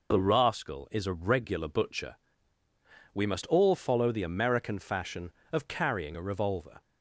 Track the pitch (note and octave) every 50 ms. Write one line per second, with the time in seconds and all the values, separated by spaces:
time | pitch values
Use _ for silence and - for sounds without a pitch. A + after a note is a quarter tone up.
0 | _ _ A2 G2 F#2 G2 G#2 B2 B2 A#2 - - - - D2 C#2 C2+ - - G#2+
1 | F2+ F#2+ F#2 E2 E2+ G2 B2 C3 A2+ - G2 E2 D#2+ D#2 - A2+ G#2+ - - -
2 | - B1+ - _ _ _ _ _ _ _ _ _ _ _ _ _ _ _ - -
3 | - _ _ G2+ G#2 G#2 F#2+ F2+ - - D#3+ F3 G3+ G3 F3+ - - - B2+ A#2+
4 | A#2+ A#2+ A2+ G#2+ F#2 E2 F2 F#2+ A2+ B2 B2 A#2 - - G#2+ F#2+ - - G#2 F#2
5 | F2 - - F2+ F2 F2 _ _ _ _ - D#3+ - - - - F3 D3 A#2+ F#2+
6 | D#2 D2 D#2+ E2+ F2 G2 G2+ F2+ G#2+ G2+ G2 F2 D2+ A#1+ - - _ _ _ _